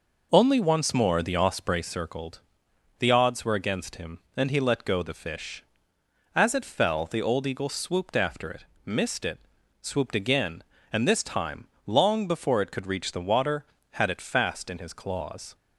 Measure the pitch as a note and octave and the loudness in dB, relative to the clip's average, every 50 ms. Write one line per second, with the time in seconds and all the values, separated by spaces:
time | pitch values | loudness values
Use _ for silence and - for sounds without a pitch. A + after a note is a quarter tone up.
0 | _ _ _ _ _ _ D#3 F3+ A#3 C4+ C#4 B3+ G3 D#3 D#3+ D#3+ D3 - - B2+ | _ _ _ _ _ _ 8 8 8 8 4 4 4 2 2 2 0 0 2 4
1 | A2 F#2 E2+ E2+ E2 F#2+ F2+ F2 F#2 F#2+ - - - - F2+ E2+ D#2+ - - F2+ | 4 6 4 2 2 2 2 4 4 4 2 0 -2 -2 -2 -2 -2 -4 -6 -8
2 | E2+ - - E2 E2 E2 - - _ _ _ _ _ _ _ _ _ _ _ _ | -8 -6 -8 -10 -10 -10 -14 -18 _ _ _ _ _ _ _ _ _ _ _ _
3 | B2 A#2+ B2 B2 B2 B2 B2 - - A#2 G#2+ G2+ F2+ G#2 G2 F#2 - - - - | 2 4 6 6 4 4 0 -2 -2 -2 -2 0 0 -2 -4 -4 -6 -10 -12 -12
4 | E2+ E2 E2 - _ _ _ - C3+ C#3+ C#3 C#3+ C3 B2 A#2 - - - G2 F2+ | -12 -12 -14 -16 _ _ _ -4 -2 0 0 0 2 2 0 0 0 -2 0 0
5 | E2+ E2 D#2+ - - E2 D#2 - - - - - _ _ _ _ _ _ _ _ | -2 -4 -10 -10 -8 -8 -8 -8 -10 -12 -12 -14 _ _ _ _ _ _ _ _
6 | _ _ _ _ _ _ _ D#3+ G3 A#3+ B3+ C4+ - - - - A#2 F2 D#2+ D#2 | _ _ _ _ _ _ _ 2 2 2 2 -6 -8 -8 -2 0 2 2 2 -2
7 | E2 - - A2+ - G#2+ A#2+ C#3 C3+ C#3 C3 B2+ C#3 C#3 - - - - F3 F#3 | -2 -2 -4 -2 0 0 0 0 -2 -4 -6 -4 -6 -6 -6 -8 -6 -4 -4 -4
8 | F3+ - - A#2+ G2 E2+ - - - D#2+ - - - _ _ _ _ F#2+ G#2 C3+ | -4 -2 -2 0 0 0 -4 -8 -10 -10 -10 -12 -16 _ _ _ _ -4 -2 -2
9 | A3 A#3+ - - - F2 D#2 - - _ _ _ _ _ _ _ - - - C#3+ | -2 -2 -4 -6 -6 -6 -8 -8 -18 _ _ _ _ _ _ _ -14 -4 -2 -2
10 | C3 - - G#2+ G2 A#2+ C3+ C#3 A2+ E2 E2 F#2 - _ _ _ _ _ - A2 | -2 0 -2 -2 0 0 0 0 0 -4 -6 -12 -18 _ _ _ _ _ 0 0
11 | A#2 E3 A3+ - - - - G2+ E2+ D#2 D2 D#2+ - _ _ _ _ - G#2 C3 | 2 2 2 0 -2 -4 -4 -4 -2 -4 -6 -10 -16 _ _ _ _ 2 4 4
12 | F3+ G#3 G#3+ A3 G#3 F3 E3+ - - D3 B2+ G#2 G2 - - - F#2 F#2 F#2+ F2+ | 4 4 2 0 -2 -2 -4 -2 0 0 2 2 0 -2 -4 -8 -4 -4 -4 -4
13 | - - - F#2 F2 F#2 G#2+ B2 C3+ D3 D3+ C#3+ - _ _ _ _ _ - - | -4 -6 -6 -6 0 2 2 2 2 0 -4 -4 -8 _ _ _ _ _ -2 0
14 | A2 G2 F3 - - - - B2+ A2+ F2+ - - - - A2 E2+ F2+ - - - | 0 0 0 -6 -8 -2 0 0 0 0 -4 -6 -10 -10 -10 -10 -10 -12 -14 -10
15 | - G2+ F#2 F2+ D#2 D2+ - F#2 - - - _ _ _ _ | -8 -6 -4 -4 -6 -8 -10 -14 -16 -18 -18 _ _ _ _